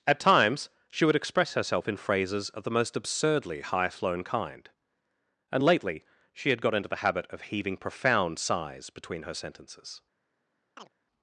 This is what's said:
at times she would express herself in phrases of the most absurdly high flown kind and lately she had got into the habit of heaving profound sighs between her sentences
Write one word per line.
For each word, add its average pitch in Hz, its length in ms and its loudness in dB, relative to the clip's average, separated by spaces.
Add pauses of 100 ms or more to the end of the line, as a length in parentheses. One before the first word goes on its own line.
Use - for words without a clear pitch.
at 143 120 2
times 143 500 4 (200)
she - 160 0
would 156 100 12
express - 380 0
herself 101 340 0
in 107 80 0
phrases 95 540 0
of 107 140 -12
the 120 80 -4
most 117 240 0
absurdly 120 640 -2
high 90 280 0
flown 90 340 -2
kind 87 440 -6 (840)
and 135 120 0
lately 101 420 0 (280)
she - 180 -4
had 117 120 0
got 113 120 2
into 95 140 -2
the - 160 -6
habit 92 280 0
of 90 100 -14
heaving 98 360 -6
profound 95 600 -2
sighs 73 500 -6
between - 340 -12
her 80 120 -10
sentences - 680 -16 (1200)